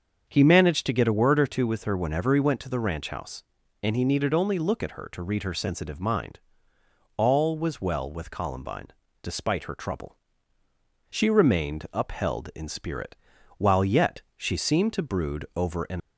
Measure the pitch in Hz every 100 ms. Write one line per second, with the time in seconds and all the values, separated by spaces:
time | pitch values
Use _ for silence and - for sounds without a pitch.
0 | _ _ _ 143 143 180 180 160 - 120
1 | 117 104 123 147 139 - 120 113 - 95
2 | 82 80 113 139 143 135 131 123 110 78
3 | - 65 - - _ _ _ _ 107 113
4 | 127 139 139 156 202 190 165 226 80 -
5 | - - 87 104 95 85 - 82 78 73
6 | 101 104 52 - _ _ _ _ _ _
7 | _ - 113 139 160 160 165 143 92 78
8 | 67 80 80 - 82 64 60 50 - _
9 | _ _ - - - 92 - 73 - -
10 | 50 _ _ _ _ _ _ _ _ _
11 | _ - 214 214 156 87 73 78 - 101
12 | - - 90 58 - - 78 - 87 65
13 | - - _ _ _ _ 101 95 95 120
14 | 175 - _ _ - 87 - 156 220 214
15 | 151 95 76 73 - - 87 85 - 90
16 | _